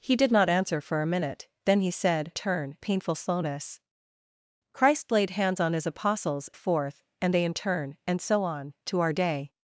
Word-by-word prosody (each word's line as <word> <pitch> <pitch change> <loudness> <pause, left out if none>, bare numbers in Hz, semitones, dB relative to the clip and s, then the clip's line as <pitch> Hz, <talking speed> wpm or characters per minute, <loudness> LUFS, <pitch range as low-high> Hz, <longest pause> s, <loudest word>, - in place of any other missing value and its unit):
He 260 - +3
did 270 0 +4
not 200 -5 +6
answer 175 -3 +2
for 155 +1 -2
a - - -1
minute; 160 -5 -2 0.2
then 200 +1 +5
he 185 -2 0
said, 170 -3 0
turn 160 -7 -3
painful 190 -5 -1
slowness: 155 -4 -4 0.9
"Christ 275 +1 +4
laid 205 -4 +3
hands 190 -1 0
on 165 -1 +2
his 160 -1 -2
apostles 165 -5 -2
forth; 145 -5 -2 0.2
and 180 0 +2
they 175 - +4
in 170 -1 -1
turn, 160 -8 -3
and 180 0 0
so 210 -1 +2
on, 145 -4 -5
to 185 -3 0
our 165 -2 +2
day." 145 -5 -1
175 Hz, 185 wpm, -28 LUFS, 155-190 Hz, 0.9 s, not